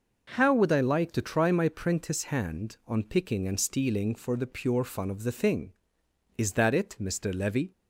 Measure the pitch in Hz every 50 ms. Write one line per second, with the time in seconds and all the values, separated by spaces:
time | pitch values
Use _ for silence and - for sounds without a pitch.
0 | _ _ _ _ _ - - - 262 277 277 240 202 160 160 143 127 123 143 165
1 | 170 165 - 131 - - - 156 160 175 180 170 165 156 - - - 175 175 160
2 | - - 156 - - - 147 135 101 82 80 82 104 113 - _ _ - 113 110
3 | 107 - - - - - 117 98 92 95 98 98 - - - 135 135 131 107 101
4 | 101 107 113 - - - 123 120 127 123 - - - 131 120 123 123 - - -
5 | 95 95 98 101 110 120 - - - 208 165 90 71 95 _ _ _ _ _ _
6 | _ _ _ _ _ _ _ - 110 101 - 117 113 113 123 170 202 - - -
7 | 101 95 - - - 104 92 92 98 104 101 127 160 185 _ _ _